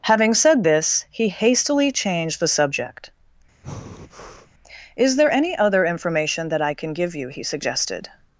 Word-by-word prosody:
Having 220 0 +4
said 265 - +4
this 155 -1 +2
he 225 -1 -2
hastily 250 +7 +1
changed 170 - -3
the 165 - 0
subject. 145 -2 -2 1.9
"Is 260 +2 +2
there 300 0 +5
any 325 +6 0
other 195 -4 +2
information 165 -1 -2
that 155 -1 -2
I 150 0 -2
can 155 +1 -9
give 175 +1 -4
you?" 135 -4 -9
he 135 - -13
suggested. - - -4
180 Hz, 145 wpm, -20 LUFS, 155-240 Hz, 1.9 s, there